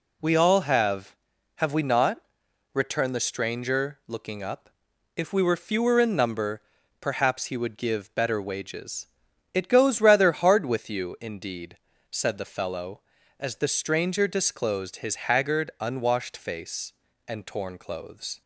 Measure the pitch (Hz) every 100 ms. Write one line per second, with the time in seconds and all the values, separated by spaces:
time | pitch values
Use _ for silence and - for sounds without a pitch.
0 | _ _ 156 160 175 196 143 127 107 98
1 | 95 _ _ _ _ - 156 151 143 120
2 | 143 226 _ _ _ _ _ 139 135 -
3 | 131 123 - - 113 120 123 131 139 143
4 | - 113 - 104 98 131 _ _ _ _
5 | _ - 165 196 175 175 - 214 240 240
6 | 240 175 120 110 104 107 _ _ _ _
7 | 147 131 135 - - 127 117 107 120 110
8 | 101 - 117 107 98 95 98 90 - -
9 | - _ _ _ _ 185 - 247 269 233
10 | 214 208 185 156 175 208 147 113 - 101
11 | 90 - 113 101 98 90 85 - _ _
12 | _ - 123 98 98 - 95 90 90 101
13 | _ _ _ _ 135 - 147 - - 156
14 | 175 185 202 190 - - 117 98 95 -
15 | 113 - - 123 139 151 156 _ 113 131
16 | 120 123 - - - 82 85 - - _
17 | _ _ - 113 - 107 95 90 - 82
18 | 85 95 - -